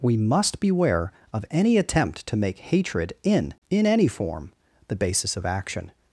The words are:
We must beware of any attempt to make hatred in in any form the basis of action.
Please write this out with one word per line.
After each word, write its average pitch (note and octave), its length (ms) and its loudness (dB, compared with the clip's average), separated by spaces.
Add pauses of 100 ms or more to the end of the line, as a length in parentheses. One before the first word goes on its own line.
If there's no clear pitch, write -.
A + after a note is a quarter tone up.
We A#2+ 160 2
must A#2+ 420 2
beware F3 520 2 (200)
of G#2+ 200 -6
any A3 260 4
attempt D#3 500 0
to - 80 -4
make G2+ 220 0
hatred G2 560 -2 (100)
in C3 300 0 (160)
in G#3+ 160 2
any G#3+ 220 4
form E2 460 -6 (340)
the - 80 -4
basis F#2 400 -2
of F2+ 100 -6
action. F2+ 460 -6 (220)